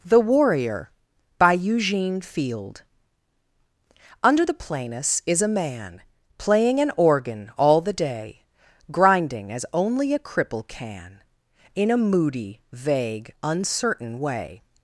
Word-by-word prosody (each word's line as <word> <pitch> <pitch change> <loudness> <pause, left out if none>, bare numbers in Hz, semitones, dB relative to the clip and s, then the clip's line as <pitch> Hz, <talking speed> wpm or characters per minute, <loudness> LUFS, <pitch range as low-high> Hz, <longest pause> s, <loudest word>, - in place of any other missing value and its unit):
THE 230 +6 +6
WARRIOR 225 - +1 0.5
BY 175 0 +7
EUGENE 190 -1 -1
FIELD 125 - -7 1.4
Under 300 +9 +5
the 355 - 0
planus 130 - -3
is 175 +4 +3
a 210 0 0
man, 115 - -6 0.4
Playing 230 +6 +3
an 290 -1 +1
organ 125 -10 +1
all 150 +3 +5
the 205 +4 -4
day, 120 - -7 0.5
Grinding 165 - +3
as 120 +2 -6
only 245 - 0
a - - -2
cripple 115 - -5
can, 100 -4 -14 0.5
In 205 +4 +1
a 240 - +3
moody, 145 - -1
vague, 125 -4 -4
uncertain 160 - -2
way. 140 -6 -7
160 Hz, 115 wpm, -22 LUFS, -, 1.4 s, BY